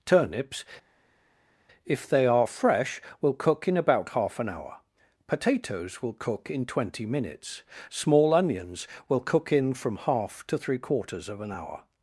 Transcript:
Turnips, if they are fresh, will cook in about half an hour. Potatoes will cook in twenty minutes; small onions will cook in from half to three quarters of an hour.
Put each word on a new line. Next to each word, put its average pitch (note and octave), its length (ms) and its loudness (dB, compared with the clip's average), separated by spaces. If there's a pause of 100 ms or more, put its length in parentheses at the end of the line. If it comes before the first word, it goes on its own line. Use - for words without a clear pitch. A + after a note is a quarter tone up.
Turnips, C3+ 600 2 (1200)
if - 240 -4
they C3+ 180 4
are A#2+ 220 6
fresh, C3+ 520 0 (200)
will C#3+ 140 2
cook - 340 2
in F3+ 80 2
about C#3+ 340 2
half G#2 300 -2
an A#2 80 -4
hour. D#2 300 -10 (480)
Potatoes C3 760 -2
will A2+ 120 -4
cook - 360 -6
in C3+ 160 -4
twenty A#2 400 -4
minutes; A2+ 560 -8 (260)
small D3+ 460 4
onions F#2+ 540 0 (200)
will C3 120 2
cook D#3+ 320 2
in C3 220 4
from A#2+ 220 -4
half A#2 520 -2
to D#3 100 -2
three C3 200 -4
quarters A2 500 -4
of G2+ 120 -10
an G#2 120 -8
hour. D#2 320 -10 (200)